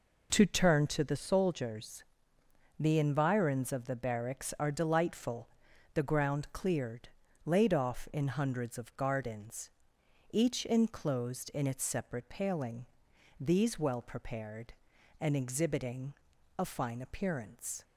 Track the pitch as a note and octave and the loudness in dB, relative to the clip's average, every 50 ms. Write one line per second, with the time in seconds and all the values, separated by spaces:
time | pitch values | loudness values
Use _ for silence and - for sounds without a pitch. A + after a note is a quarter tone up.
0 | _ _ _ _ _ _ - - G#3 F#3 - - F#3 F3+ D#3 D3 D3 D3 - - | _ _ _ _ _ _ 6 6 6 6 6 4 6 6 6 6 2 0 0 -2
1 | D3 - C#3+ - - - F#3+ F#3+ F#3+ F#3 E3 - B2+ A#2 A2 G#2+ - - - - | 0 0 -2 -4 -2 0 2 2 2 2 0 -2 -6 -6 -6 -8 -10 -12 -16 -18
2 | - _ _ _ _ _ _ _ _ _ _ _ _ _ _ - D3 D#3 D#3 D#3 | -18 _ _ _ _ _ _ _ _ _ _ _ _ _ _ -2 2 2 4 4
3 | D3 D3 C#3 D3+ D3+ E3 G3+ A3 F#3 D3 C3+ C3 B2+ - C#3 B2+ A#2+ C#3 C3 A#2 | 4 2 2 4 4 4 4 4 4 2 2 0 -2 -2 -4 -6 -4 -6 -6 -4
4 | - B2+ A#2+ A#2 A#2+ B2 C#3 - - - - - D3 D3 D3 C#3+ E3+ D#3 D#3+ D#3+ | -2 -2 -2 -2 -2 -4 -6 -6 -8 -10 -4 -2 -2 -2 0 0 0 2 4 2
5 | E3+ E3 - - - B2+ A#2 A#2 A2+ - - _ - - - - - _ - D#3 | 2 2 -4 -6 -6 -6 -6 -6 -10 -16 -20 _ -20 -20 -20 -20 -20 _ -2 -2
6 | D3 - D#3 D3+ C#3+ C#3+ C#3+ D3 D3 - - - - F#3+ F3 D3 B2+ A2+ A#2 B2 | 0 2 2 2 4 2 0 -2 -4 -6 -10 -4 0 0 0 0 0 -4 -6 -12
7 | - - - - _ _ _ _ - D3 E3 G3 A3+ A3+ F3+ D3 B2+ B2 A#2+ - | -16 -20 -20 -20 _ _ _ _ -2 2 4 4 6 6 4 4 2 0 -2 -4
8 | - - - D3+ C#3+ C#3 A#2+ D3 C#3+ C3+ B2+ B2+ A#2+ A#2 - - A2+ - _ - | -8 -6 -2 -2 0 0 0 0 0 0 0 -2 -4 -6 -6 -10 -12 -12 _ -2
9 | C3+ C3+ C3+ C3+ B2 A#2+ A2 G#2+ G#2 A2+ - - - - _ _ _ _ _ _ | 0 0 0 0 -2 -4 -8 -8 -12 -12 -12 -12 -14 -14 _ _ _ _ _ _
10 | _ _ _ _ _ - - G#3+ A#3 B3+ - - - - A#3 A3+ A3+ G#3+ - - | _ _ _ _ _ -2 2 4 4 4 2 -2 -2 2 4 4 4 2 0 -4
11 | - D#3 C3+ B2 A#2+ B2 B2+ - - - - D3 C#3+ C3+ C3 - - - - B2 | -2 0 0 0 -2 -4 -6 -8 -10 -8 -4 -2 0 0 0 -2 -4 -2 -2 -4
12 | - _ - B2 - _ - - G3 G3 F#3 D#3+ C3 A#2 A#2 A#2+ B2 - _ _ | -4 _ -8 -8 -8 _ -6 -4 -2 -2 0 -2 -2 -4 -6 -10 -12 -16 _ _
13 | _ _ _ _ - - _ - C#3 B2 F3 F#3+ A3 A#3+ - - D3+ C#3 B2 A#2+ | _ _ _ _ -20 -20 _ -6 2 4 4 4 4 2 0 0 0 0 0 -2
14 | - - - - - - A#2+ A2+ G#2+ G#2+ G#2+ A2+ A#2 - - _ _ _ _ _ | -6 -8 -12 -10 -8 -6 -8 -8 -8 -8 -10 -12 -12 -14 -18 _ _ _ _ _
15 | - _ - - D#3+ D#3 C#3+ C#3 C3 B2 B2+ C#3 E3 D#3+ D3+ C#3 C3 B2 A#2+ C3 | -20 _ -10 -4 0 0 2 2 0 -2 0 0 0 0 0 -2 -2 -4 -6 -6
16 | C3 C#3 - _ _ _ _ _ _ _ _ - F#3 - - - C3 A#2 A#2 A#2+ | -8 -10 -12 _ _ _ _ _ _ _ _ -4 -4 -4 -2 -4 -4 -4 -4 -8
17 | C3 - - - G3+ F#3+ E3 C3 A2 G2 A#3 - - - - - - _ _ | -10 -10 -6 -2 -2 -2 -2 -2 -6 -8 -14 -12 -10 -10 -10 -10 -12 _ _